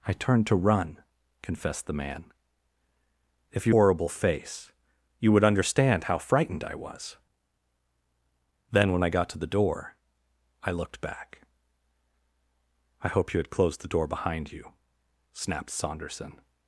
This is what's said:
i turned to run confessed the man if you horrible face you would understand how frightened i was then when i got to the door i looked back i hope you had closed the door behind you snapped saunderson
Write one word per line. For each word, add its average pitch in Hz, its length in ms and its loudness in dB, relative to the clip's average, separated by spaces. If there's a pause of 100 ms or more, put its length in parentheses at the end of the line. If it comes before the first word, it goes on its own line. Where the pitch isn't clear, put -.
i 104 60 -2
turned 117 340 2
to 110 80 4
run 92 480 2 (400)
confessed - 420 -6
the - 80 -6
man 71 400 -8 (1160)
if - 160 -2
you 113 80 6
horrible 95 360 6
face - 600 -4 (480)
you 110 120 4
would 104 120 8
understand 104 640 2
how 87 140 -2
frightened 131 440 -2
i - 120 -10
was - 420 -14 (1500)
then 101 200 4
when 90 120 2
i 87 60 2
got 87 200 0
to 76 100 -12
the 76 80 -6
door 98 480 -2 (680)
i 95 80 -2
looked 85 300 -8
back - 400 -12 (1600)
i 107 60 -4
hope - 260 0
you 87 60 0
had 78 100 -4
closed 85 320 0
the - 120 -10
door 80 140 0
behind 80 440 -6
you - 220 -18 (600)
snapped - 380 -8
saunderson - 680 -10 (260)